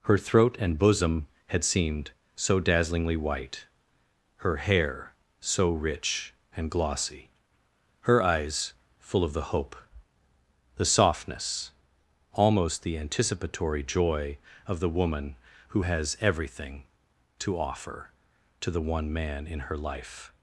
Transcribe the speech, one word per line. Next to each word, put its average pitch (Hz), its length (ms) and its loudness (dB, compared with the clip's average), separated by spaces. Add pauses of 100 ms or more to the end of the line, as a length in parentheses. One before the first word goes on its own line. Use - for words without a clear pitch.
Her 104 120 8
throat 117 420 6
and 85 200 0
bosom 85 480 4 (200)
had 87 160 -2
seemed 76 480 -2 (240)
so 98 240 2
dazzlingly 85 560 2
white, 71 500 -6 (720)
her 87 180 -2
hair 73 580 0 (260)
so - 300 0
rich 78 640 -4 (220)
and 80 160 -6
glossy, 73 580 -4 (720)
her 120 180 6
eyes 80 540 0 (240)
full - 260 0
of 78 100 -2
the 76 200 -4
hope, 71 220 -2 (1000)
the - 80 0
softness, - 840 2 (640)
almost 101 480 4
the 82 160 -4
anticipatory 78 840 -2
joy 76 560 0 (260)
of 92 140 -6
the 87 100 -2
woman 78 460 -2 (340)
who 101 140 0
has 82 400 -2
everything 73 640 -2 (540)
to 90 200 -4
offer - 520 -8 (500)
to - 100 -4
the 82 100 0
one 78 300 -2
man 76 340 -4
in 80 140 -6
her 76 180 -6
life. - 540 -10 (100)